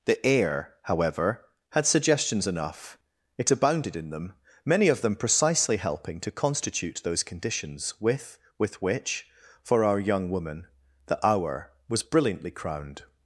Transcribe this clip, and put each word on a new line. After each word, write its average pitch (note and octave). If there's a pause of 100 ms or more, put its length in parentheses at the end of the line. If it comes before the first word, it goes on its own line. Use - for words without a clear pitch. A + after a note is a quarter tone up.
The -
air, F#2+ (100)
however, E2+ (280)
had D3+
suggestions C#3+
enough D#2+ (400)
it B2
abounded C#3
in D#2+
them, D#2+ (320)
many F#3+
of C#3+
them G#2
precisely C#3
helping E2
to G#2
constitute -
those E2+
conditions -
with A#2+ (180)
with -
which, - (360)
for A#2
our G2+
young F#2+
woman, E2+ (400)
the -
hour E2+ (160)
was A2+
brilliantly A2+
crowned. D2 (220)